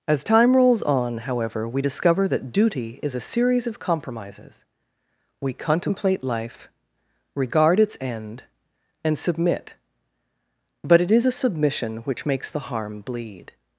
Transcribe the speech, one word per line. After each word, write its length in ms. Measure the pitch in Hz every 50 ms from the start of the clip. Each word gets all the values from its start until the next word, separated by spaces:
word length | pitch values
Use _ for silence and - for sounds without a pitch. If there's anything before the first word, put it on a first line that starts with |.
| _
As 180 | - 156 139 -
time 320 | - 220 226 233 247 254
rolls 260 | 262 254 254 247 208
on, 380 | - - 143 127 123 120 120 110
however, 480 | 110 135 127 120 113 113 - 110 110
we 140 | 117 120 139
discover 500 | 139 139 - - - 170 170 185 196 185
that 240 | 143 - 113 127
duty 480 | 113 196 220 226 - 139 113 113 123 -
is 120 | - 143 123
a 60 | 127
series 460 | - - - 233 240 247 247 247 226
of 140 | 233 214 -
compromises; 840 | - - 170 151 - 139 120 117 101 101 101 - 101 92 - _ _ _ _ _ _ _ _ _ _ _ _ _ _ _ _ _
we 140 | 139 135 123
contemplate 680 | - - - 156 170 - - 98 - - 190 190 -
life, 460 | - 131 120 113 113 113 - - - - _ _ _ _ _ _ _ _ _ _ _ _ _
regard 460 | 143 135 117 - 156 156 160 180 202
its 160 | 214 208 - -
end, 440 | 131 127 120 110 110 107 110 131 - _ _ _ _ _ _ _ _ _ _ _
and 160 | - 156 156 -
submit; 560 | - 180 160 165 170 175 135 82 - - - _ _ _ _ _ _ _ _ _ _ _ _ _ _ _ _ _ _ _ _ _ -
but 160 | 143 170 170
it 100 | 180 175
is 160 | 214 233 226
a 60 | 262
submission 680 | 247 - - 247 175 156 147 147 135 - 123 110 110 113
which 280 | 113 143 127 - -
makes 240 | 151 139 131 - -
the 200 | - 151 127 -
harm 300 | 131 113 107 107 107 104
bleed. 520 | 104 - 120 120 117 110 101 90 - - _ _ _ _ _